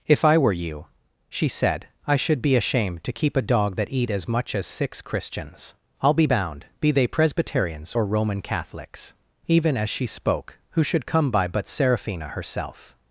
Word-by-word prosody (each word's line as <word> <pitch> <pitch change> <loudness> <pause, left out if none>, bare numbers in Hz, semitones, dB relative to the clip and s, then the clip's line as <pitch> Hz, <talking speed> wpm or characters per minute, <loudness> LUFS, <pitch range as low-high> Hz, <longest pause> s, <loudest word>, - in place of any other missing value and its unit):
"If 150 +1 +5
I 155 +1 +8
were 135 -10 +4
you," 85 -3 -7 0.4
she - - 0
said, - - 0 0.2
"I 145 - +4
should 145 -1 +2
be 140 -3 +4
ashamed 105 -9 +1
to - - -3
keep 145 +6 -1
a 135 - +4
dog 105 -6 +1
that - - -2
eat 125 -3 0
as 100 -5 -2
much 120 0 -1
as 100 -3 -1
six - - -1
Christians, - - -5 0.3
I'll 140 +2 +5
be 160 +1 +5
bound, 95 - -1
be 150 - +4
they 135 -4 +4
Presbyterians 125 - 0
or 115 -2 +2
Roman 105 -1 -1
Catholics."... - - -6 0.3
Even 165 -4 +4
as 105 0 -1
she 125 - -1
spoke, - - -2
who 160 - +2
should 155 -3 +1
come 160 -5 +2
by 100 -5 +2
but 100 +3 -3
Seraphina 105 - 0
herself? - - -6
120 Hz, 190 wpm, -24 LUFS, 100-145 Hz, 0.4 s, I